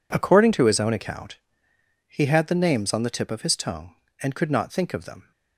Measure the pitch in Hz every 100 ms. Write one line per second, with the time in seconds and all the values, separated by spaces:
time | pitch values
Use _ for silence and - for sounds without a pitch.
0 | _ - - 185 226 208 113 104 107 110
1 | - - - - _ _ _ _ _ _
2 | _ - 139 160 156 180 175 127 101 110
3 | 120 - 107 110 165 - - 80 90 _
4 | _ _ 135 - 160 131 - - 175 90
5 | - - _ _ _